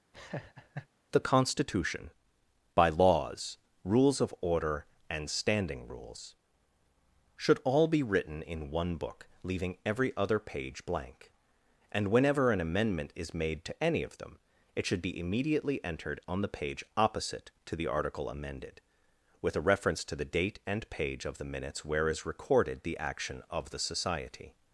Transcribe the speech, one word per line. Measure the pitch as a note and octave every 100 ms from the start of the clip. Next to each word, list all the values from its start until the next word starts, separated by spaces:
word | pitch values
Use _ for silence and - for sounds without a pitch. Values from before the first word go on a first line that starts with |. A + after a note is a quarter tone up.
| _ - - D3+ - - _ - - _ _
The | C#3+
Constitution, | - C3 B2+ - C#3+ G2 D#2+ - - _ _ _ _ _ _
By | - E2
Laws, | D#2+ F#2 D#2+ B1 - - - _ _
Rules | F#2 A#2 C#3 C3
of | A#2+ -
Order | F2 E2 D#2 D2+ - _ _
and | D#2 D2+
Standing | - - G#2+ F2 C2 A#1+
Rules | B1 A2+ A2 - _ _ _ _ _ _ _ _ _ _ -
should | - D3
all | C3+ C#3 E3
be | D#3
written | B2 F#2 - D2+
in | - E2 D2
one | D#2+ F2
book, | E2+ - - - -
leaving | F2+ F#2 F2+ F2+
every | G#2+ G#2+ C3 -
other | G2 G#2+
page | - D2 C2 B1+ -
blank; | E2+ B1+ - - _ _ _ _ _ _
and | G#2 G2
whenever | A#2 C#3 C#3 B2+
an | G2
amendment | E2 F2+ A2+ E2+ D2 -
is | E2+
made | E2 D#2+ D2+ -
to | -
any | D#3+ C3+
of | C#2 -
them, | - - _ _ _ -
it | -
should | F#2+
be | F2+ -
immediately | F2 A2 D3 D3+ C#3 C#3
entered | E2+ D#2+ - C#2+ -
on | F#2+
the | G2+ -
page | C#2+ C#2+ - -
opposite | A2 - - G#1+ - _ -
to | E2
the | D#2
article | C#2+ D2+ E2 C2
amended, | C#2 C#2+ C#2 - - _ _ _ _ _ _
with | E2+ E2+
a |
reference | D#2 G2 - D#2+
to | - D2
the | C#2+
date | E2+ F#2+ - -
and | G2+ -
page | - D2 C2+ D2+
of | -
the | C#2+
minutes | C2+ C2+ -
where | D2+ D#2 D#2+
is | D#2
recorded | D#2+ - - C3 E2+ C2
the | E2+ D#2
action | D2 C#2+ - B1+ -
of | E2 D2
the | D2
society. | - - F#2+ E2 B1+ - - _ _